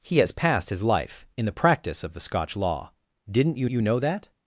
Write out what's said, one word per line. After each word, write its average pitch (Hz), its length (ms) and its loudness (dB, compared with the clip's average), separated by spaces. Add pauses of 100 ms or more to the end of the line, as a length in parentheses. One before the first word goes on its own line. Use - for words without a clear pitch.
He - 160 0
has 131 140 4
passed 143 380 0
his 92 120 -4
life 101 440 -2 (120)
in 117 80 -2
the 104 60 -2
practice - 520 2
of 78 100 -8
the 87 60 -12
Scotch - 360 -4
law. 90 360 -4 (380)
Didn't 131 280 2
you 127 120 -2
you 120 120 0
know 110 180 2
that?" 160 300 -4 (180)